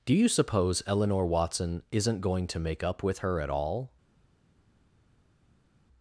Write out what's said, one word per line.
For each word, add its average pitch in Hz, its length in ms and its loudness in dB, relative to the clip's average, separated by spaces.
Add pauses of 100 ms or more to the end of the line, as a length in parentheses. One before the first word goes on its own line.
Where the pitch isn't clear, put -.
Do 123 80 2
you 220 140 4
suppose 92 600 2
Eleanor 101 380 2
Watson 85 640 0
isn't 107 300 0
going 92 260 0
to - 120 -6
make 82 240 -4
up 90 200 -4
with 95 160 0
her 92 200 -2
at 71 100 -4
all?" 76 420 -4 (2000)